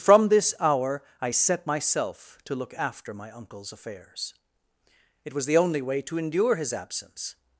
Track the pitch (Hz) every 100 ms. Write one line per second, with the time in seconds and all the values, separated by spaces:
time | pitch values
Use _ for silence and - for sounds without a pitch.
0 | - 208 214 208 196 - 165 139 131 139
1 | _ _ 123 120 - 175 - 147 - 156
2 | 107 - - - - 131 127 - 143 -
3 | - 101 107 113 110 101 101 107 117 98
4 | 90 - - _ _ _ _ _ _ _
5 | _ _ 151 143 135 160 180 151 127 139
6 | 135 165 160 165 233 185 147 107 92 -
7 | - - - - _